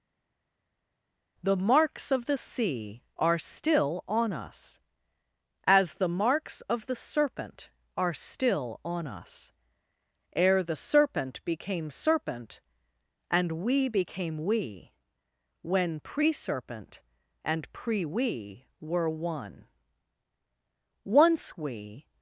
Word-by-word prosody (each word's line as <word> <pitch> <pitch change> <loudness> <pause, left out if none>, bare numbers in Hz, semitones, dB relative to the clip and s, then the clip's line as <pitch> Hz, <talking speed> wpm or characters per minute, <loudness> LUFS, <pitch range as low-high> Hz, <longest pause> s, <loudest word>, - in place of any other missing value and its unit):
The 195 0 +3
marks 270 +12 +3
of 260 -3 +1
the 285 -1 +1
sea 120 - -4
are 170 +1 +3
still 175 - +1
on 225 +1 +1
us, - - -10 0.9
as 195 -3 +6
the 185 - +1
marks 230 - 0
of 235 +1 -3
the 255 - -2
serpent 295 +2 -3 0.3
are 180 -2 0
still 150 - 0
on 170 -1 -4
us, 135 - -10 0.8
ere 190 +1 +4
the 165 -2 -3
serpent 265 - +2
became 165 -2 -4
serpent 140 - -1 0.7
and 175 -1 +2
we 255 +11 +1
became 175 -6 -3
we, 195 - -2 0.7
when 175 -3 0
pre 305 - +1
serpent 120 - -6 0.4
and 160 0 -2
pre 220 -6 -2
we 135 - -4 0.2
were 165 +1 0
one. 160 -2 -6 1.4
Once 305 +8 +5
we 120 - -9
180 Hz, 105 wpm, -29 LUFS, 155-235 Hz, 1.4 s, as